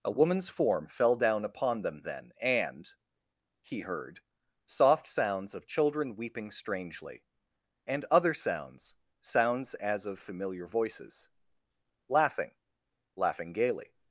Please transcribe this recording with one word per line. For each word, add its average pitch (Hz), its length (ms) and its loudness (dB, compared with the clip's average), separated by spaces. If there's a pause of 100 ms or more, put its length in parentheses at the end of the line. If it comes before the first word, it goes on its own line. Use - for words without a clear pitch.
A - 60 0
woman's 165 400 2
form 92 380 0
fell 120 280 4
down 110 300 2
upon 117 360 -2
them 80 180 -4
then, 67 320 -10 (100)
and... 98 480 -2 (720)
he - 200 -8
heard... 80 400 -8 (440)
soft 143 400 6
sounds 101 480 -2
of 120 140 -12
children 147 480 0
weeping 110 340 -8
strangely... 85 760 -8 (600)
and 139 240 -4
other 165 240 6
sounds... 71 600 -6 (260)
sounds 120 540 0
as 104 320 -4
of 98 100 -8
familiar 92 480 -6
voices... 107 640 -4 (800)
laughing... 139 420 2 (640)
laughing 87 380 -2
gaily. 107 400 0 (160)